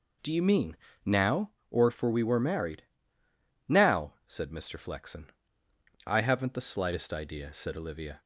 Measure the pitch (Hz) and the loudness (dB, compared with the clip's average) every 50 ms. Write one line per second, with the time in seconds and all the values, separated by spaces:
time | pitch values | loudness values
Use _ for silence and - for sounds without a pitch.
0 | _ _ _ _ - 156 160 170 175 190 202 185 107 80 78 _ - - - _ | _ _ _ _ -6 -2 0 2 4 4 4 4 2 -2 -6 _ -20 -20 -20 _
1 | _ - 101 98 98 101 131 175 214 202 _ _ _ _ - 120 120 120 - - | _ 2 4 4 4 4 2 0 -2 -6 _ _ _ _ 2 4 4 4 2 0
2 | - 120 117 120 113 113 123 117 117 151 196 - 95 82 78 - _ _ _ _ | -2 0 0 0 2 2 2 0 0 0 -2 -2 -4 -6 -8 -12 _ _ _ _
3 | _ _ _ _ _ _ _ _ _ _ _ _ _ - 139 196 208 170 107 85 | _ _ _ _ _ _ _ _ _ _ _ _ _ 2 4 6 6 6 4 2
4 | 76 73 _ _ _ _ - - 82 71 78 78 - - - 80 - - 80 69 | -2 -6 _ _ _ _ -8 -8 -6 -6 -6 -10 -8 -8 -10 -10 -8 -8 -8 -8
5 | - - - 80 73 - _ _ _ _ _ _ _ _ _ _ _ _ _ _ | -8 -12 -12 -12 -14 -16 _ _ _ _ _ _ _ _ _ _ _ _ _ _
6 | - - 101 110 110 127 131 123 131 127 - 127 - - - 101 92 90 87 82 | -6 0 0 0 2 2 2 2 0 -4 -4 -2 -4 -2 -2 -2 -2 -2 -2 -4
7 | - - - 78 78 73 78 73 71 73 73 - - 82 76 80 80 80 73 78 | -4 -4 -6 -6 -6 -8 -8 -10 -10 -10 -10 -8 -8 -6 -6 -6 -8 -8 -8 -8
8 | 78 73 71 - _ | -10 -10 -10 -14 _